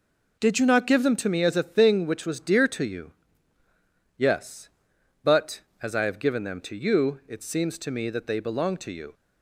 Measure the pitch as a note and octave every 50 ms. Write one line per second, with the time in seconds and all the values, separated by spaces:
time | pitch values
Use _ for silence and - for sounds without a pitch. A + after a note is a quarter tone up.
0 | _ _ _ _ _ _ _ _ - A3+ G#3+ A#3 C4 B3+ B3 B3 B3 B3 C4+ C4+
1 | B3 C#4 A#3+ - - - F3 E3+ E3+ F3 E3 F3 E3 - - G#3+ A3+ A3 G#3 G3
2 | F3 D#3 D#3+ - - E3+ D3+ C3 - - F#3 A#3 C4+ B3+ - - D3 A2 F#2 F2
3 | D#2+ D#2+ _ _ _ _ _ _ _ _ _ _ _ _ _ _ _ _ _ _
4 | _ _ _ - B2+ C3+ G#2+ - - - - - - _ _ _ _ _ _ _
5 | _ _ _ _ _ D3 D3+ D3+ - - - - _ _ _ _ - A2+ G#2 A2
6 | G#2+ G#2+ F#2+ G#2+ - C#3+ B2 A#2 G2+ G2 F#2 F2+ - - G#2+ G2+ C3 G#3+ A3+ E3
7 | C3+ C3+ C#3+ C#3 _ - A#2 - - - - D#3+ E3+ E3 - - - D3 C3 A#2+
8 | A2+ A#2 A2 A#2+ - - A2 A2 G#2+ A#2 A2+ C3 D#3+ F#3+ F#3+ - - - F2+ E2
9 | D2+ D2 - _ _ _ _ _